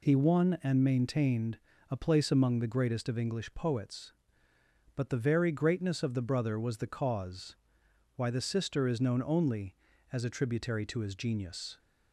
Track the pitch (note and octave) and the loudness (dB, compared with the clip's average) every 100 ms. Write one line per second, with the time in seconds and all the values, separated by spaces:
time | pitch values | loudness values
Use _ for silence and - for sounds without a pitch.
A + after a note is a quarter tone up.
0 | - C3+ D3 F3 F3+ F#3 C3+ C3 C3+ C3 | 6 6 6 6 4 2 0 2 4 2
1 | B2 D3+ C#3 A#2+ A2+ A2 _ _ _ C3 | 2 2 2 2 -2 -6 _ _ _ -6
2 | - D#3 C#3+ C3+ B2+ A#2+ A#2 A#2+ B2 A2+ | 2 2 4 2 4 2 -2 0 0 -2
3 | - A#2 A#2 A2+ - - E3+ B2 F#2+ - | -4 -4 -4 -4 -8 -6 -4 -4 -6 -16
4 | - _ _ _ _ _ _ _ _ - | -18 _ _ _ _ _ _ _ _ -8
5 | C3+ B2+ B2+ E3 F3 D#3 D#3 F3+ F3+ D#3 | -2 0 2 4 2 2 2 2 0 -2
6 | D3 B2 A#2+ C3 A2+ A2 A#2+ A2+ A#2+ - | -2 -2 0 0 0 -2 -2 -4 -8 -4
7 | C3+ A2 F#2 F#2 - - _ _ _ _ | -2 -2 -4 -10 -16 -20 _ _ _ _
8 | _ - B2 B2 - G3 - D3+ B2+ A#2 | _ -4 -2 -2 -2 -2 0 0 0 2
9 | B2+ B2 C3 E3 D#3 A2 G2 _ _ _ | 2 0 2 2 2 -2 -8 _ _ _
10 | _ C3 A#2+ - C3 A#2 - A2 G#2 A#2+ | _ -6 -6 -4 -2 -2 -2 -4 -4 -4
11 | G2+ F#2+ A#2+ A2 F#2 - - - _ _ | -6 -4 -4 -2 -4 -10 -14 -16 _ _
12 | _ | _